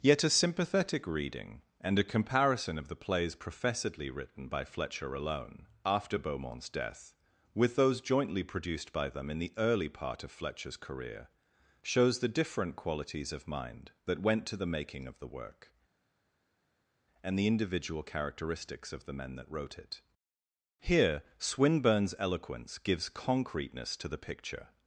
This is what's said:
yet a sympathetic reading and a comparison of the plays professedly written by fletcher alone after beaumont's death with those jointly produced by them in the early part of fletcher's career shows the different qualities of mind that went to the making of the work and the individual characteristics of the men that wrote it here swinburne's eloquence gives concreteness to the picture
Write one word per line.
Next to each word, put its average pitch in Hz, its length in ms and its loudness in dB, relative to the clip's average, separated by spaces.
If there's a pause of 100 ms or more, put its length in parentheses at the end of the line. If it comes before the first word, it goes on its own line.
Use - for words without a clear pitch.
yet 143 200 8
a 156 80 4
sympathetic 175 720 2
reading 65 560 -4 (180)
and 98 200 4
a 101 40 6
comparison 120 760 2
of 71 80 -10
the - 80 -6
plays 87 400 0
professedly 85 720 -4
written 67 380 -8
by 67 180 -2
fletcher 71 480 -6
alone 73 540 -6 (180)
after 101 320 2
beaumont's 67 520 -6
death - 440 -8 (400)
with 120 220 4
those 135 260 4
jointly 127 400 2
produced 85 520 -4
by 73 160 0
them 69 200 -6
in 76 80 -2
the 85 200 -4
early 110 320 2
part 65 340 -6
of 69 80 -12
fletcher's 69 440 -8
career 60 540 -10 (540)
shows 123 340 4
the 123 100 0
different 110 480 0
qualities 76 560 -4
of 73 160 -8
mind 62 440 -8 (160)
that 87 160 0
went 110 240 4
to 110 100 -6
the 92 80 -2
making 73 420 -4
of - 120 -12
the 71 80 -10
work 58 440 -12 (1500)
and 95 160 0
the 101 80 6
individual 90 560 2
characteristics - 880 -4
of 67 140 -10
the 73 80 -8
men 67 240 -8
that 64 140 -14
wrote 73 280 -8
it - 220 -14 (800)
here 104 420 4 (160)
swinburne's 120 800 4
eloquence 82 600 -4
gives 87 280 0
concreteness 76 880 -2
to - 140 -8
the 78 80 -4
picture - 560 -10 (140)